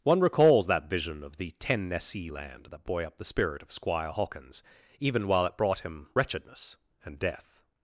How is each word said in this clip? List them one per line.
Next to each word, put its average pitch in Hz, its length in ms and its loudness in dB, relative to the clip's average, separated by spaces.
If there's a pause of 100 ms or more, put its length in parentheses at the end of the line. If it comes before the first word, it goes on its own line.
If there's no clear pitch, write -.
One 165 160 4
recalls 151 460 8
that 80 240 0
vision 78 340 -4
of 71 140 -16
the 87 220 -8
"Ten 104 280 -2
nessee 87 440 -4
land" 71 400 -12
that - 140 -16
buoy 87 200 -4
up 80 140 -10
the - 80 -12
spirit 78 380 -2
of - 80 -18
Squire 80 400 -4
Hawkins, 76 500 -6 (380)
even 120 280 -2
while 92 180 4
it - 120 -6
brought 98 220 0
him 80 360 -12
wretchedness - 600 -4 (300)
and 73 140 -14
death. - 420 -6 (220)